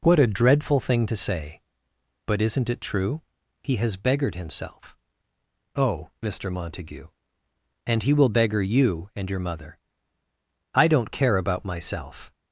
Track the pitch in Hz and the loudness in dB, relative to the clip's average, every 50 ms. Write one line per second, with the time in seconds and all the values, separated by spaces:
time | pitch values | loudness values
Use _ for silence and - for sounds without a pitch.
0 | - 165 175 151 135 113 98 - 120 123 139 151 - - 147 131 - - 127 117 | 4 4 6 6 4 2 2 2 4 4 4 4 2 0 0 0 2 2 2 2
1 | 113 104 113 - - - 95 80 76 76 - _ _ _ _ _ _ _ _ _ | 2 0 0 0 0 0 -2 -4 -6 -10 -14 _ _ _ _ _ _ _ _ _
2 | _ _ _ _ _ - 104 101 107 110 - 135 120 113 120 - - - - 98 | _ _ _ _ _ -4 0 0 0 0 0 0 0 -2 -4 -6 -6 -4 -2 0
3 | 95 104 143 160 _ _ _ _ _ _ _ _ _ - 131 101 117 117 95 98 | 0 0 -2 -6 _ _ _ _ _ _ _ _ _ -2 -2 0 0 -2 -2 -2
4 | - 127 135 139 143 107 90 92 87 78 - - - 80 - _ - - - _ | 0 0 0 0 0 -2 -4 -6 -8 -6 -6 -8 -8 -10 -12 _ -20 -20 -20 _
5 | _ _ _ _ _ _ _ _ _ _ _ _ _ _ _ 139 139 117 90 78 | _ _ _ _ _ _ _ _ _ _ _ _ _ _ _ 0 0 0 0 -4
6 | 80 - _ _ - 110 - - - 95 90 90 87 85 - - 82 76 76 71 | -8 -16 _ _ -6 -6 -6 -4 -6 -6 -6 -4 -6 -8 -10 -10 -12 -12 -12 -14
7 | 71 - _ _ _ _ _ _ _ _ _ _ _ _ _ _ _ - 117 113 | -14 -18 _ _ _ _ _ _ _ _ _ _ _ _ _ _ _ -2 -2 0
8 | 95 131 147 143 143 120 104 120 117 107 107 107 95 95 110 131 139 110 87 82 | 2 2 4 4 4 4 4 2 2 2 2 0 0 2 2 4 4 2 0 -2
9 | 90 - _ 104 95 92 95 92 90 90 82 80 73 - - _ _ _ _ _ | -8 -10 _ -8 -6 -4 -4 -4 -4 -4 -6 -8 -10 -18 -18 _ _ _ _ _
10 | _ _ _ _ _ _ _ _ _ _ _ _ _ _ - 131 147 165 156 131 | _ _ _ _ _ _ _ _ _ _ _ _ _ _ 2 2 4 4 4 2
11 | 113 - - - 139 127 104 95 90 98 90 92 - 95 87 85 - - - 87 | 0 -2 -2 0 0 2 2 2 0 0 -2 -2 -4 -6 -6 -4 -4 -4 -4 -6
12 | - - - - - - _ _ _ _ | -8 -12 -16 -18 -20 -20 _ _ _ _